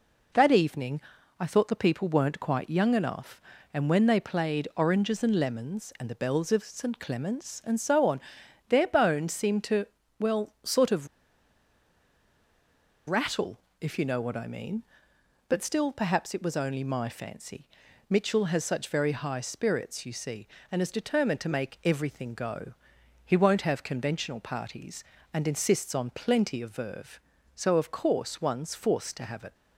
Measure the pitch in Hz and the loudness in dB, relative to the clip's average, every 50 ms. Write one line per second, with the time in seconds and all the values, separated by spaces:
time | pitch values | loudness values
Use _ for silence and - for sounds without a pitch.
0 | _ _ _ _ _ _ _ 233 269 294 285 196 160 147 - 147 127 123 139 151 | _ _ _ _ _ _ _ 6 6 8 8 6 6 4 -2 -4 -6 -4 -6 -6
1 | - - - _ _ _ _ _ 180 156 - 208 208 - 220 - - 180 156 - | -8 -12 -20 _ _ _ _ _ -6 2 4 4 4 4 -2 2 2 2 2 2
2 | 196 180 156 151 135 143 - - - - 139 127 - - 160 175 202 233 240 220 | -2 2 4 4 4 4 0 -4 -2 -2 -2 -2 -2 -2 0 2 2 2 2 2
3 | 170 127 - - - - - - _ - - - - _ - 147 143 147 165 196 | 0 -2 -4 -6 -12 -16 -20 -20 _ -20 -20 -20 -20 _ -4 -2 2 4 4 6
4 | 220 233 226 196 - - - 175 160 156 151 151 147 - _ - 160 160 180 202 | 6 6 4 4 2 0 -2 -2 0 0 0 -2 -4 -4 _ 2 2 4 4 2
5 | 202 208 220 - - 226 214 180 143 131 120 113 117 139 185 214 - - - - | 2 0 0 0 0 2 2 2 2 0 -2 -6 -6 -6 -8 -8 -10 -12 -12 -10
6 | 127 113 120 _ 123 127 135 156 165 - 220 208 - - - - - 247 226 _ | -8 -8 -4 _ -2 0 2 0 2 2 0 0 0 -4 -12 -6 -6 -6 -6 _
7 | - - 127 120 139 180 240 285 - - - - - 226 226 220 - - 285 311 | -6 -6 -4 -4 -2 -4 -4 -6 -8 -12 -14 -10 -4 -2 -2 -2 2 2 4 4
8 | 285 180 139 135 - - - - - - - _ _ _ 240 262 349 - - 294 | 4 4 0 -2 -8 -14 -20 -20 -20 -20 -20 _ _ _ 2 2 4 4 4 4
9 | 240 180 151 147 160 165 - - - 202 208 208 - - 214 208 202 - _ _ | 4 6 4 2 -2 -4 -4 -2 0 0 0 0 0 0 0 0 0 -4 _ _
10 | _ _ _ _ 220 220 220 214 208 - _ _ - - - 262 262 - 214 160 | _ _ _ _ -2 0 0 -2 -4 -6 _ _ -8 -2 2 2 4 4 2 -2
11 | 143 139 _ _ _ _ _ _ _ _ _ _ _ _ _ _ _ _ _ _ | -2 -10 _ _ _ _ _ _ _ _ _ _ _ _ _ _ _ _ _ _
12 | _ _ _ _ _ _ _ _ _ _ _ _ _ _ _ _ _ _ _ _ | _ _ _ _ _ _ _ _ _ _ _ _ _ _ _ _ _ _ _ _
13 | _ 151 180 220 294 - - - - 92 - _ _ _ _ _ - 147 - - | _ -2 0 0 0 0 -2 -2 -4 -4 -6 _ _ _ _ _ -8 -6 -2 -2
14 | 151 135 127 123 117 120 113 117 117 117 120 120 113 139 190 226 - _ _ _ | -2 -2 -2 -2 -2 -4 -4 -6 -8 -8 -10 -10 -6 -6 -6 -6 -8 _ _ _
15 | _ _ _ _ _ _ _ _ _ _ 175 185 - - - 302 294 285 - - | _ _ _ _ _ _ _ _ _ _ -2 -2 0 -2 0 0 0 -2 -2 -2
16 | 220 170 185 170 - - - 185 180 170 151 156 135 135 135 131 135 135 135 127 | 0 2 2 0 0 -2 -8 -4 -4 -2 -2 -2 -2 -2 -4 -4 -4 -2 -2 -2
17 | 117 117 - - 120 110 - - - - - - - _ _ - - - - _ | -4 -4 -6 -10 -12 -12 -12 -14 -16 -14 -16 -16 -16 _ _ -20 -20 -20 -20 _
18 | _ _ 190 214 - - - 220 208 165 175 165 - - 180 - - - - 147 | _ _ 0 0 0 2 0 0 2 2 0 -2 0 0 -4 -4 -2 -2 0 0
19 | 147 147 147 127 - 147 131 127 123 - - _ - 220 175 120 - - - - | 2 0 0 -2 -4 -4 -4 -4 -6 -8 -6 _ 0 0 0 0 -4 -8 -12 -12
20 | - 127 117 - - 135 113 107 101 _ - - - _ - 180 180 - - 220 | -10 -10 -10 -8 -8 -8 -10 -10 -14 _ -20 -20 -12 _ -2 -2 -2 -2 -2 -6
21 | - - - 302 294 220 156 - - 165 156 135 135 - - _ _ 175 160 139 | -6 -2 0 0 2 2 0 -2 -2 -2 -2 -2 -2 -4 -8 _ _ 0 0 2
22 | 151 143 - - 131 120 117 - 123 113 113 - - - - _ _ _ _ _ | -2 -4 -4 -8 -10 -10 -8 -6 -6 -6 -6 -8 -10 -14 -16 _ _ _ _ _
23 | _ _ _ _ _ - 180 180 196 196 196 196 - 165 143 - _ - 143 127 | _ _ _ _ _ 2 4 6 6 6 6 4 2 0 -2 -2 _ -6 -4 -2
24 | 117 143 160 160 - - 131 113 - - 127 117 117 120 - - - - - - | 0 -2 -2 -2 -4 -8 -8 -10 -8 -6 -6 -6 -6 -8 -12 -14 -14 -14 -16 -16
25 | - - - - - _ - 160 147 156 147 - - - 196 - - - - 135 | -18 -18 -20 -20 -20 _ -4 -2 0 0 -2 0 2 2 2 2 2 -4 -4 -4
26 | 123 123 _ - - - 240 233 208 - - 120 117 113 107 - 117 104 - - | -4 -4 _ -4 0 2 4 4 4 2 -2 -6 -8 -8 -8 -8 -8 -8 -8 -10
27 | - - - - _ _ _ _ _ _ _ - - 190 180 165 151 - - - | -12 -16 -20 -20 _ _ _ _ _ _ _ -2 2 4 4 4 2 0 -8 -2
28 | - 320 202 127 117 - - - 160 143 120 127 156 - - - - 226 160 113 | 2 2 2 2 -2 -6 -8 -2 -2 -2 -2 -2 -6 -10 -10 -2 2 2 2 2
29 | - - - - 127 - 117 110 - 92 _ _ _ _ _ | 0 -10 -10 -10 -10 -10 -10 -12 -12 -16 _ _ _ _ _